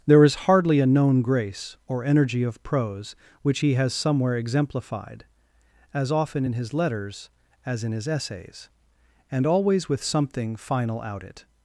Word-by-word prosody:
There 150 0 +10
is 145 -2 +7
hardly 180 -6 +4
a 135 - +4
known 135 0 +5
grace 115 -6 -3
or 125 -2 -4
energy 140 -4 +2
of 120 -1 -5
prose 105 -7 -4 0.3
which 140 -2 0
he 145 -2 +2
has 130 -2 +1
somewhere 130 -5 0
exemplified; 130 +1 -4 0.7
as 140 +1 -2
often 155 -3 -1
in 130 -2 -2
his 115 -1 -6
letters 110 - -4 0.3
as 125 -3 -5
in 115 -1 -4
his 110 -1 -6
essays; 155 -4 -7 0.6
and 130 +1 0
always 190 0 +2
with 140 - -2
something 130 -7 -2
final 115 -1 -4
out 100 -4 -9
it. 95 - -19
130 Hz, 160 wpm, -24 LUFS, 115-145 Hz, 0.7 s, There